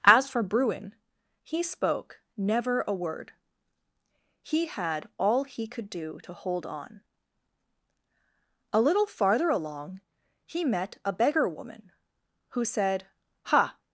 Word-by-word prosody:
As 235 +7 +10
for 250 -3 0
Bruin, 210 0 0 0.5
he 325 +2 -2
spoke 345 +1 -2
never 235 +4 +1
a 205 - +1
word. 175 -4 -5 1.1
He 320 +1 0
had 165 - -3
all 220 +8 +3
he 250 -5 -7
could 230 -3 -9
do 160 -4 -7
to 175 - -12
hold 180 0 -4
on. 155 +8 -10 1.7
A 215 - +5
little 360 - +5
farther 230 - +3
along 155 - -3 0.5
he 340 +1 -3
met 195 - -1
a 200 - 0
beggar 295 +9 +3
woman, 225 -8 -11 0.6
who 245 -1 -1
said, 195 -5 0 0.4
"Ha! - - +4
215 Hz, 125 wpm, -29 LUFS, 190-260 Hz, 1.7 s, As